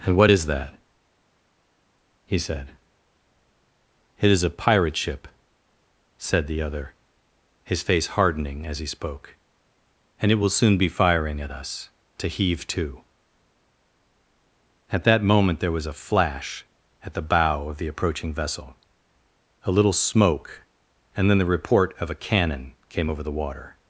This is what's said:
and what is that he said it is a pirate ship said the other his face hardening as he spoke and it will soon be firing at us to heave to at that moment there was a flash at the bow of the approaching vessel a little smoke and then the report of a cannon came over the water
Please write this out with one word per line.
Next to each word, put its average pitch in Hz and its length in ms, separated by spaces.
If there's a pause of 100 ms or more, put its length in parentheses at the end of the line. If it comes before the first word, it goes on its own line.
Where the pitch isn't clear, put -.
and 92 120
what 104 160
is 90 160
that 69 340 (1500)
he 95 120
said 69 400 (1400)
it 104 100
is 92 120
a 85 160
pirate 92 380
ship - 320 (880)
said 78 320
the 78 140
other 73 320 (680)
his - 200
face - 360
hardening 78 480
as 73 120
he 76 80
spoke - 500 (840)
and 104 140
it 110 40
will 101 140
soon 104 280
be 90 100
firing 80 540
at 69 100
us - 380 (280)
to 85 100
heave 87 400
to 71 360 (1900)
at 92 140
that 113 180
moment 98 380
there 85 160
was 78 100
a 73 140
flash 80 640 (360)
at 82 120
the 87 80
bow 78 460
of 76 100
the 85 100
approaching 80 460
vessel 78 420 (880)
a 95 80
little 101 200
smoke - 720 (500)
and 98 160
then 101 80
the 92 80
report 92 540
of 78 100
a 76 100
cannon 76 560 (120)
came 80 220
over 73 160
the 73 120
water 73 400 (140)